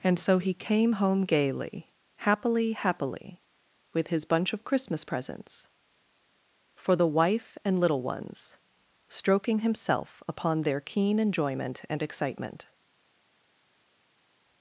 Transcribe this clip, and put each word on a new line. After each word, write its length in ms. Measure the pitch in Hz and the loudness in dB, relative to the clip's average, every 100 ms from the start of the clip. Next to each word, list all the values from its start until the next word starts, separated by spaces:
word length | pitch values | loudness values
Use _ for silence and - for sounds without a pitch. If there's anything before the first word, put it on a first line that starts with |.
And 140 | 185 175 | 2 2
so 220 | - 185 | 4 2
he 140 | 185 | 2
came 400 | 185 - 214 233 | -4 0 2 4
home 320 | 202 196 190 | 2 2 2
gaily, 640 | 190 156 139 127 - - - _ _ _ | 4 2 2 -2 -6 -10 -16 _ _ _
happily 540 | - 208 233 226 226 | 0 2 2 0 0
happily, 680 | 220 190 - 135 - - 175 _ _ _ _ _ | 0 0 0 -4 -4 -12 -18 _ _ _ _ _
with 140 | 160 160 | -4 0
his 180 | 165 | -2
bunch 280 | - 165 180 | 2 2 2
of 100 | 202 | -4
Christmas 420 | - 262 - 156 | -2 -2 -2 -6
presents 640 | - 127 - - - - - _ _ _ _ _ _ _ _ _ _ | -4 -6 -6 -12 -14 -18 -20 _ _ _ _ _ _ _ _ _ _
"for 200 | _ - | _ 0
the 120 | 175 170 | 2 4
wife 480 | 151 170 226 - - | 4 2 0 -4 -6
and 160 | 202 185 | 0 2
little 220 | 175 139 | 2 2
ones," 560 | 127 - - - - - _ _ _ _ _ | -2 -6 -8 -14 -18 -20 _ _ _ _ _
stroking 520 | - - 196 233 220 | -4 2 2 2 0
himself 640 | 226 220 - 143 - - - | 0 0 0 0 -2 -12 -10
upon 360 | - 165 156 | -4 0 2
their 180 | 151 139 | 0 0
keen 380 | - 208 202 214 | -2 0 2 2
enjoyment 640 | 214 180 143 135 127 127 - | 2 0 -2 -2 -6 -8 -8
and 140 | 151 | -6
excitement. 680 | 151 - 143 - 123 - - _ _ _ _ _ _ _ _ _ _ _ _ _ _ _ _ _ _ _ | -4 -4 -4 -4 -10 -10 -20 _ _ _ _ _ _ _ _ _ _ _ _ _ _ _ _ _ _ _